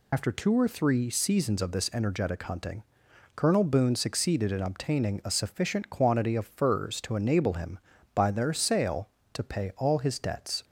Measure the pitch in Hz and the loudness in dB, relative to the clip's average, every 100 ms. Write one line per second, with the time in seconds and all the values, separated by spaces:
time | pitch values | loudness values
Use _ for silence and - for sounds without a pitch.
0 | _ 139 131 - 208 233 240 - 151 127 | _ -2 -2 0 2 2 2 2 2 2
1 | 120 - - 202 123 98 92 92 - 117 | 0 -2 2 2 2 0 0 -2 -2 -2
2 | 107 92 90 90 - 87 90 101 - _ | -2 0 -2 -2 -6 -6 -6 -10 -14 _
3 | _ - - - 147 196 180 135 127 120 | _ -20 -20 0 2 4 4 4 4 2
4 | 113 - - 160 104 98 95 92 - 151 | -2 -2 0 2 0 0 -2 -6 -2 0
5 | 208 101 - - 104 - 180 202 - - | 0 -2 -4 -4 -4 -4 -4 -4 -6 2
6 | 127 117 113 113 - - 135 98 101 - | 4 4 2 -2 -4 0 2 2 -2 -8
7 | - 107 107 165 120 85 82 90 _ - | -4 -2 2 2 2 -2 -6 -10 _ -20
8 | _ - 101 104 131 160 - 220 104 78 | _ 0 2 2 -2 -2 0 2 0 -2
9 | 113 _ _ - - 110 98 - 135 151 | -8 _ _ -10 -6 -4 -6 -2 0 0
10 | 139 123 98 85 - - - | 0 -2 -6 -6 -8 -8 -8